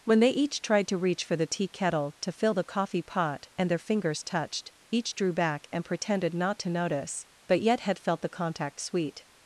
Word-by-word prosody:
When 225 -2 +7
they 240 +3 +8
each 285 +2 +1
tried 205 -4 +4
to 195 - +1
reach 180 -2 +1
for 170 - 0
the 165 -1 +1
tea 195 +5 -1
kettle 160 -6 -1
to 185 - -2
fill 220 +6 +2
the 185 -3 +1
coffee 195 +1 -1
pot 165 -5 -2
and 185 -1 +2
their 170 - +3
fingers 165 -4 -1
touched, - - -3 0.2
each 230 0 0
drew 195 -3 +1
back 160 -4 0
and 170 0 -3
pretended 175 -1 0
not 180 +4 0
to 185 - -3
notice, 170 -5 -2 0.2
but 180 -2 +5
yet 235 +4 +4
had 195 -3 -1
felt 170 -4 0
the 170 - -2
contact 165 -4 -4
sweet. 165 -6 -3
180 Hz, 215 wpm, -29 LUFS, 165-205 Hz, 0.2 s, they